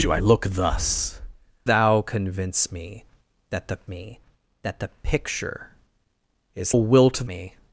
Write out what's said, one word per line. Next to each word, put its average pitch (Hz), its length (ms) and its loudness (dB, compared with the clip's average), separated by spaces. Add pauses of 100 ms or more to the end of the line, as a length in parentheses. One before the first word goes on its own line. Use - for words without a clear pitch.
Do 87 100 2
I 78 60 4
look 92 300 4
thus...? - 720 -2 (460)
Thou 110 360 4
convince 95 720 -4
me 90 320 -14 (460)
that - 180 -8
the 95 100 -6 (100)
me 90 300 -14 (440)
that - 180 -8
the 101 100 -6 (120)
picture - 720 -6 (800)
is - 200 -2
wilt 127 560 4
me 95 280 -12 (180)